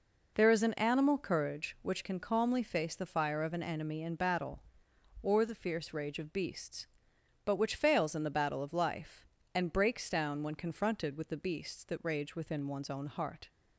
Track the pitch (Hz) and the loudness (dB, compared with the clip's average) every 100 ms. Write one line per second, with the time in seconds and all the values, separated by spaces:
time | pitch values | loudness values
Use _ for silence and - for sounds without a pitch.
0 | _ _ _ - 220 220 226 - 220 262 | _ _ _ 6 8 8 4 2 2 4
1 | 277 277 - 170 143 147 - - 175 185 | 4 2 2 0 0 -4 -8 -6 -4 -4
2 | - 185 - 226 240 254 220 170 160 - | -4 -6 0 0 2 0 0 -2 -2 -4
3 | 175 165 151 151 156 175 160 156 156 156 | -2 0 0 0 -2 -2 -4 -2 -2 -4
4 | 165 165 185 175 135 143 - - _ _ | -4 -2 0 0 -2 -10 -16 -20 _ _
5 | _ - 196 214 226 226 180 165 - 156 | _ -6 2 4 2 -2 -4 -4 -4 -4
6 | 147 143 151 196 175 - - - - _ | -4 -6 -4 -2 -4 -6 -12 -12 -14 _
7 | _ _ _ _ - 190 214 - 294 277 | _ _ _ _ 0 2 2 4 4 6
8 | 156 156 151 151 147 139 143 170 165 - | 4 0 0 2 0 0 -2 0 0 0
9 | 156 - - _ _ 185 175 190 208 - | -10 -18 -20 _ _ -2 0 4 2 2
10 | - 170 151 147 151 151 165 - 208 220 | -2 0 0 -2 -4 -4 -6 0 0 0
11 | 151 143 160 151 190 156 - - - 165 | -4 -4 -6 -4 -4 -4 -6 -12 -8 -4
12 | 165 151 147 - 156 151 143 139 139 139 | -2 -2 -4 -6 -4 -4 -2 -4 -6 -6
13 | 143 - 151 160 - _ _ | -6 -4 -6 -8 -20 _ _